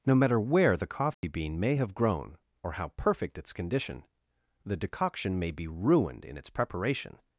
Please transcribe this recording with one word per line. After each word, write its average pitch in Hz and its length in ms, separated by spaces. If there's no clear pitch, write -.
No 135 120
matter 127 240
where 131 360
the 90 120
coffee - 400
bean 80 320
may 120 160
have 123 200
grown 80 440
or 87 80
how 82 240
perfect - 420
its - 140
condition, 87 540
the 101 140
decoction 98 600
may 85 140
be 80 160
ruined 87 560
in 71 140
its - 100
preparation. - 720